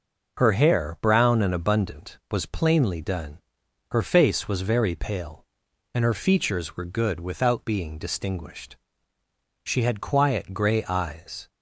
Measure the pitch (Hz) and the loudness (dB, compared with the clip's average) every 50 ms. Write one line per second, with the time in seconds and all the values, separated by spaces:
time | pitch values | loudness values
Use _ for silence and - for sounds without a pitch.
0 | _ _ _ _ _ _ _ - 127 113 98 101 143 156 113 87 76 76 80 - | _ _ _ _ _ _ _ 2 2 2 4 4 4 4 4 2 0 -4 -6 -2
1 | - 110 107 113 123 120 120 117 104 92 90 85 85 104 107 107 98 82 73 78 | 2 4 4 6 6 4 4 4 2 2 0 0 0 2 2 2 0 -2 -6 -14
2 | - - - _ _ _ 107 98 - - - - 160 160 165 165 131 101 87 80 | -16 -18 -20 _ _ _ -4 -4 -4 -4 -4 -2 0 2 4 4 2 2 0 -4
3 | 73 - 92 85 80 73 71 - _ _ _ _ _ _ _ _ _ _ - 120 | -4 -4 -4 -4 -4 -8 -12 -16 _ _ _ _ _ _ _ _ _ _ -2 -2
4 | 101 - - 180 160 110 85 - - - 101 90 92 98 113 120 117 92 85 - | 0 4 4 4 4 4 2 -2 -4 -4 -4 -2 0 0 0 2 2 0 0 -2
5 | - - 104 92 85 80 80 - _ _ _ _ _ _ _ _ _ _ - 120 | -4 -4 -4 -6 -6 -10 -12 -18 _ _ _ _ _ _ _ _ _ _ -2 0
6 | 117 117 110 - - 190 190 185 - - 104 90 82 - - - 90 87 92 117 | 2 2 0 0 2 2 2 2 2 -2 -4 -4 -4 -6 -8 -8 -10 -6 -2 -2
7 | 117 110 87 82 87 95 - - 131 123 123 110 _ - 107 98 85 78 80 78 | 0 0 -2 -4 -6 -8 -4 0 0 0 0 0 _ -4 -2 -2 -4 -6 -8 -8
8 | 85 87 - - - 98 95 85 82 - - - - - - _ _ _ _ _ | -8 -8 -6 -4 -4 -4 -4 -4 -6 -12 -14 -16 -18 -18 -20 _ _ _ _ _
9 | _ _ _ _ _ _ _ _ _ _ _ _ _ - - 131 117 120 117 101 | _ _ _ _ _ _ _ _ _ _ _ _ _ -4 -2 0 0 0 -2 -4
10 | - - - 139 143 143 127 101 98 - 95 101 107 104 113 110 - - 92 92 | -6 0 2 2 2 2 0 -2 -4 -8 -4 0 0 2 2 0 -2 -2 -2 -2
11 | 90 78 73 80 - - - - - _ _ _ | -2 -4 -8 -14 -16 -16 -16 -16 -16 _ _ _